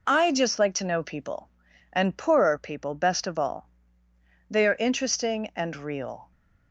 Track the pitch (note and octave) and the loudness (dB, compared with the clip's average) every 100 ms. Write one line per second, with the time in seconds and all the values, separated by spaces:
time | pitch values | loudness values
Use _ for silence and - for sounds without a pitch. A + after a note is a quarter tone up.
0 | - D4 E4+ C4+ B3 - G#3 - F#3+ E3+ | 2 4 4 2 0 2 0 0 -2 -2
1 | D#3+ D3+ - - - _ _ _ _ F#3 | -4 -10 -8 -10 -12 _ _ _ _ 0
2 | F#3+ - - D#4 F3 D3 - D3 C#3+ D3 | 0 0 2 6 6 2 -4 -8 -6 0
3 | F3+ F3+ F#3+ D#3+ C#3 - _ _ _ _ | 0 0 -4 -2 -2 -4 _ _ _ _
4 | _ _ _ _ _ G#3+ G#3 G3 A#3 B3+ | _ _ _ _ _ 2 2 2 0 0
5 | C4 - A3+ A3 A3 - E3+ D3 D3 C#3+ | -2 -2 -2 -4 -6 -6 -6 -6 -8 -6
6 | A#2+ A#2 - _ _ _ _ | -8 -12 -18 _ _ _ _